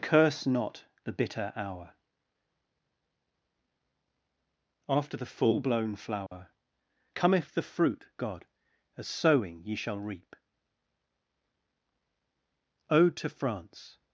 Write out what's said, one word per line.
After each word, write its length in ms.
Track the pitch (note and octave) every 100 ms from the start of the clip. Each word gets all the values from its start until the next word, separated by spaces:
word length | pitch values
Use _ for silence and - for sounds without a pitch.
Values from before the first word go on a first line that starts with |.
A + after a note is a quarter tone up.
Curse 440 | - D#3 D#3+ C#3+
not 400 | C3+ B2+ G#2+ - - _
the 80 | -
bitter 400 | A2 A2 - G#2
hour! 380 | A2+ G2+ F2+ E2+ _ _ _ _ _ _ _ _ _ _ _ _ _ _ _ _ _ _ _ _ _ _ _ _ _ _ _ _ _ -
After 260 | C#3+ C#3
the 100 | B2+
full 360 | A#2+ - B2 D#3
blown 340 | C3 A#2 A2
flower 540 | G2+ - G#2 G2 F#2 F#2 _ _ _ _ _ _
Cometh 400 | - F3+ F#3+ C#3+
the 80 | -
fruit; 460 | - - E3 G2+ - -
god 280 | A#2 F2+ - _ _ _ _ -
as 100 | G#2+
sowing 540 | - E3 C#3+ F#2+ E2
ye 120 | F#2 G#2+
shall 240 | - G2+
reap. 360 | G#2 F#2 _ - _ _ _ _ _ _ _ _ _ _ _ _ _ _ _ _ _ _ _ _ _ _ _ _ _
ODE 260 | D#3 F3 C#3
TO 140 | A2
FRANCE. 720 | - C3 G2 E2 - - - _